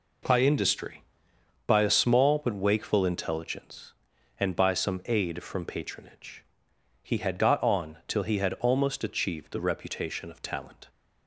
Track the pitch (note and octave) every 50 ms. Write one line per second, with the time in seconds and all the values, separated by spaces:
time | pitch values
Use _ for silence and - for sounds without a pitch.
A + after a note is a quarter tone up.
0 | _ _ _ _ - - B2+ B2 B2+ C#3+ D3+ B2 G2+ - - - - - - -
1 | _ _ _ _ _ _ _ _ _ _ _ _ _ - A2 G#2+ G#2+ G2+ - -
2 | - A#2+ A#2+ B2 C3+ C#3+ D3+ D3+ - B2 G#2 G2 F#2+ G2+ G#2 G#2+ - - - G2+
3 | F#2 F2+ F2+ - - - D#2+ D#2+ E2 - - - - _ - - - - _ _
4 | _ _ _ _ _ _ _ _ G2+ F#2+ F2+ F#2+ F#2+ F#2+ F#2 - - G#2 F#2 F#2
5 | - - A#2+ G#2+ F#2+ E2+ E2 - - - - F#2 F2 - - F2 D#2+ - - -
6 | - - - _ - - - - _ _ _ _ _ _ _ _ _ _ _ _
7 | _ - B2 G#2 - G2 F2+ F#2 A2 A#2 A#2+ A#2 - A#2+ G#2 F#2 D#2+ D#2 D#2 -
8 | _ - - G#2+ F#2+ F2+ G#2+ G2 G2 F#2 F#2 - - B2 B2+ C#3 C#3 C#3 - -
9 | - G#2 - - - G2 E2+ D2+ - - - F2+ E2+ F2+ E2+ - - E2+ - -
10 | F2 D#2+ - - - E2 - - - - - D2 C#2 - - _ - - _ _
11 | _ _ _ _ _